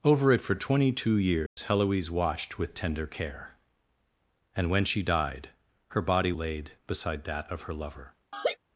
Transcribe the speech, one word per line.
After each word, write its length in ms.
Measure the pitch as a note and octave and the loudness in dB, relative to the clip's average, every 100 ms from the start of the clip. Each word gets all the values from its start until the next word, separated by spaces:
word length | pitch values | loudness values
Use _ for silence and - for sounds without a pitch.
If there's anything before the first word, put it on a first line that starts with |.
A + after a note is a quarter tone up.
Over 280 | D3 C#3+ C3+ | 6 6 6
it 100 | B2 | 4
for 140 | - | 4
twenty 360 | F#2+ - C#3 C3+ | -2 2 4 4
two 260 | B2+ A2+ G#2+ | 2 2 4
years 460 | F#2 E2 D2+ - | 4 2 -2 -8
Heloise 460 | - G2+ G2+ G2 E2 | 0 2 4 2 0
watched 480 | F2 E2+ D2+ - - | 0 0 -2 -8 -6
with 160 | E2+ | -6
tender 320 | - F2 D#2 | -4 -4 -4
care; 520 | D#2 - D#2 C#2+ - - _ _ _ _ _ _ _ _ _ | -6 -6 -8 -8 -16 -20 _ _ _ _ _ _ _ _ _
and 160 | - E2+ | -4 0
when 120 | F#2+ | 2
she 200 | G2 G#2+ | 0 -2
died, 460 | F2 E2 C#2+ C2+ - _ _ _ _ | 0 0 0 -6 -16 _ _ _ _
her 120 | A2 | -2
body 300 | F2 F#2 F#2 D#2+ | 2 2 2 -2
laid 340 | D#2+ D#2 D2+ - - | -4 -6 -10 -18 -8
beside 380 | F2 F2 D2+ | -4 -4 -6
that 260 | D2+ D2+ - | -6 -8 -6
of 120 | F2 | -10
her 120 | - | -8
lover. 400 | D#2 D2 C#2 C2+ _ _ - - - _ | -8 -8 -12 -20 _ _ -6 -6 -6 _